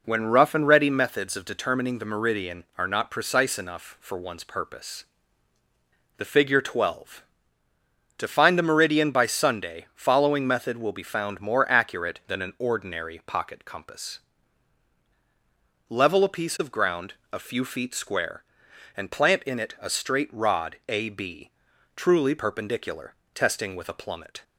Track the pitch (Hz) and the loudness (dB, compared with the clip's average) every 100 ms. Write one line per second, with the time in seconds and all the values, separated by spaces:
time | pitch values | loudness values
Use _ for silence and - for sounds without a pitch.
0 | - 113 110 120 151 160 147 151 143 135 | 0 0 6 6 6 4 6 6 6 2
1 | 127 - 98 101 92 101 131 131 127 120 | 0 -2 -6 -6 -8 -8 -4 -2 -4 -6
2 | 107 104 113 107 90 87 - - 92 101 | -6 -2 0 0 -4 -10 -14 -8 -2 -2
3 | 117 - - 127 131 - 90 87 - - | -4 -6 0 2 2 -2 -8 -12 -14 -20
4 | - 92 90 85 - 95 82 - - - | -8 -8 -6 -10 -8 -8 -8 -10 -12 -14
5 | - _ _ _ _ _ _ _ _ _ | -16 _ _ _ _ _ _ _ _ _
6 | _ _ 104 147 139 139 - 120 95 - | _ _ 2 4 6 2 2 2 0 0
7 | - - _ _ _ _ _ _ _ _ | -16 -20 _ _ _ _ _ _ _ _
8 | _ - 113 - 160 175 165 156 160 151 | _ -10 -2 4 6 6 4 4 6 4
9 | 151 127 120 - 147 110 87 82 - _ | 2 2 2 2 0 0 -8 -12 -18 _
10 | - 131 147 143 131 123 - 117 110 95 | 2 4 4 2 0 0 -2 -4 -4 -6
11 | 87 110 101 95 104 123 131 123 113 90 | -6 -4 -4 -6 -2 0 4 4 2 -4
12 | 85 - - 98 92 - 123 110 95 82 | -6 -8 -8 -6 -6 -4 -2 -2 -4 -10
13 | 82 85 - 92 - - - 82 - - | -10 -12 -6 -6 -4 -12 -14 -14 -14 -14
14 | - - _ _ _ _ _ _ _ _ | -14 -14 _ _ _ _ _ _ _ _
15 | _ _ _ _ _ _ _ _ _ 117 | _ _ _ _ _ _ _ _ _ 4
16 | 147 190 196 185 165 - 147 107 95 87 | 4 6 2 0 -6 -4 -4 0 0 -2
17 | 95 - _ 98 - 123 127 135 123 - | -10 -16 _ -12 -4 -4 -2 -4 -6 -8
18 | - 95 82 - _ _ _ - - - | -4 -4 -4 -8 _ _ _ -20 -14 -10
19 | 98 - 151 190 135 123 110 - 98 - | -10 2 2 2 -2 -6 -6 -8 -6 -6
20 | - 131 147 110 107 90 80 - - 107 | -2 -2 -2 0 2 2 -2 -10 -4 -4
21 | 110 101 95 80 - _ _ _ _ - | -4 -8 -10 -10 -20 _ _ _ _ -2
22 | 185 175 135 151 107 107 104 117 - 78 | 2 4 4 0 -4 -4 -6 -6 -6 -10
23 | - _ _ - 131 - 104 90 82 - | -12 _ _ 0 2 2 -6 -6 -10 -10
24 | - 85 - - _ | -10 -10 -12 -18 _